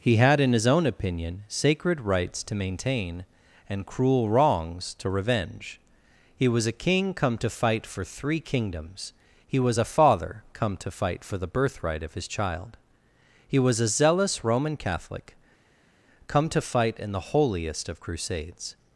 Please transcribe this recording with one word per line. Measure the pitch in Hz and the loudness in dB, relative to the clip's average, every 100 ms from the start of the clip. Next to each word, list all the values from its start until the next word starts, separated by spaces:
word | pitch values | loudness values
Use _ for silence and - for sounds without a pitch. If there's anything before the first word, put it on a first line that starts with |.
He | 127 | 4
had, | 113 127 147 | 6 6 6
in | 135 | 4
his | 120 | 4
own | 117 156 156 | 4 4 2
opinion, | - 98 85 82 92 104 | -2 -4 -4 -6 -8 -10
sacred | - 143 156 180 160 | 0 2 2 -2 -2
rights | 104 95 90 - | 0 0 0 -6
to | - | -6
maintain | 104 95 90 131 131 90 85 92 _ _ _ _ | -4 -4 -4 -4 -4 -4 -10 -14 _ _ _ _
and | 98 | -8
cruel | 95 - 131 131 107 | -6 -2 2 2 4
wrongs | 117 151 92 82 85 - | 4 4 2 -4 -10 -12
to | - 98 | -8 -4
revenge. | 98 101 120 80 104 - - _ _ _ _ _ | -2 0 0 -2 -10 -16 -18 _ _ _ _ _
He | _ 127 | _ 2
was | 117 | 2
a | 113 | 0
King | - 175 185 190 | -2 0 2 0
come | 185 135 113 | 0 -2 0
to | 113 | -4
fight | - 117 110 | 0 0 0
for | - - | -4 -10
three | 92 - 139 160 | -10 -6 -4 -4
kingdoms. | - 135 107 87 80 95 - _ _ _ _ | -2 -2 -2 -6 -10 -14 -16 _ _ _ _
He | 135 | 0
was | 123 113 | 2 2
a | |
father | 110 - 151 98 85 107 - | 0 4 6 6 -2 -12 -18
come | - 110 92 | -4 -4 -2
to | 98 | -8
fight | - 95 - | -4 -4 -4
for | - 95 | -8 -6
the | 90 | -4
birthright | 127 135 - 82 78 | -2 -2 -2 -6 -4
of | 78 | -6
his | 87 - | -10 -8
child. | - 98 82 113 - _ _ _ _ _ _ _ | -4 -4 -4 -10 -18 _ _ _ _ _ _ _
He | 135 | 2
was | 127 113 | 4 4
a | 117 | 2
zealous | - 151 180 196 - | 4 4 4 0 -2
Roman | 117 120 151 147 | 0 0 0 -4
Catholic, | 104 82 - 95 - _ _ _ _ _ _ _ _ _ - | -4 -4 -6 -12 -12 _ _ _ _ _ _ _ _ _ 0
come | 147 156 | 0 2
to | 160 | -2
fight | - 123 113 - | 0 0 0 -2
in | 104 | -6
the | 98 - | -6 0
holiest | 147 143 92 80 76 - | 2 2 0 -4 -6 -8
of | 85 | -10
crusades. | - 85 - 87 80 - - - _ | -8 -8 -4 -6 -6 -12 -16 -16 _